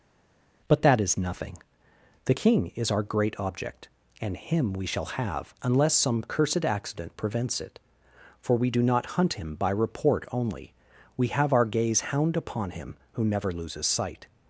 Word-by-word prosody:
But 150 Hz, 0 st, +5 dB
that 135 Hz, -7 st, +7 dB
is 95 Hz, -3 st, +2 dB
nothing: 90 Hz, -1 st, -5 dB, 0.7 s
the 130 Hz, -, +4 dB
king 220 Hz, -, +3 dB
is 115 Hz, -2 st, -1 dB
our 105 Hz, +1 st, +1 dB
great 105 Hz, 0 st, -1 dB
object, 95 Hz, -11 st, -7 dB, 0.3 s
and 95 Hz, -4 st, -4 dB
him 130 Hz, -, -1 dB
we 95 Hz, 0 st, -5 dB
shall -, -, -4 dB
have, -, -, -5 dB
unless 140 Hz, +5 st, +4 dB
some 115 Hz, -4 st, +4 dB
cursed 155 Hz, +5 st, 0 dB
accident 100 Hz, -5 st, -4 dB
prevents 120 Hz, +3 st, -2 dB
it; -, -, -15 dB, 0.6 s
for 120 Hz, -1 st, +2 dB
we 125 Hz, +1 st, +2 dB
do 120 Hz, 0 st, +1 dB
not 120 Hz, +4 st, +1 dB
hunt 180 Hz, -1 st, +3 dB
him 80 Hz, -1 st, -8 dB
by 95 Hz, +4 st, -1 dB
report 115 Hz, +7 st, 0 dB
only: 120 Hz, -, -4 dB, 0.4 s
we 125 Hz, -1 st, +1 dB
have 145 Hz, 0 st, +2 dB
our 120 Hz, 0 st, +6 dB
gaze 115 Hz, 0 st, +2 dB
hound 155 Hz, +4 st, +1 dB
upon 110 Hz, -, -4 dB
him, 80 Hz, -6 st, -11 dB, 0.2 s
who 115 Hz, -, -2 dB
never 100 Hz, -2 st, 0 dB
loses 85 Hz, -4 st, -4 dB
sight. -, -, 0 dB
115 Hz, 170 wpm, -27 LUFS, 100-130 Hz, 0.7 s, that